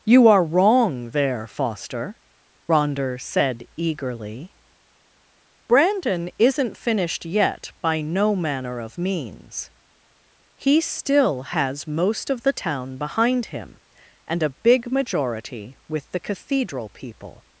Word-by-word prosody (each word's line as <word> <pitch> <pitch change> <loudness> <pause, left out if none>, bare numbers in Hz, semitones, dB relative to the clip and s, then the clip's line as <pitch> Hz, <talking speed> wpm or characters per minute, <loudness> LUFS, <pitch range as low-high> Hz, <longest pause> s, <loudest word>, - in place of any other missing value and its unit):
"You 235 +2 +9
are 200 -4 +8
wrong 180 - +3
there, 130 -6 0
Foster," 115 -3 -5 0.5
Ronder 140 -5 +1
said 125 -3 -1
eagerly. 135 - -5 1.1
"Brandon 250 - +3
isn't 255 +1 +3
finished 200 -8 -1
yet 195 +5 0
by 160 -2 0
no 195 +7 +1
manner 135 -8 -3
of 115 -1 -10
means. 185 +1 -5 0.9
He 285 +4 +3
still 275 - +1
has 135 +3 -2
most 180 - -1
of 265 -3 -1
the 275 +3 +2
town 130 - -5
behind 230 - 0
him - - -11 0.5
and 170 +1 -2
a 155 - +2
big 240 - +3
majority 125 - -3
with 155 -2 -6
the 180 - -2
Cathedral 190 - -4
people. 120 -1 -15
165 Hz, 115 wpm, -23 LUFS, -, 1.1 s, You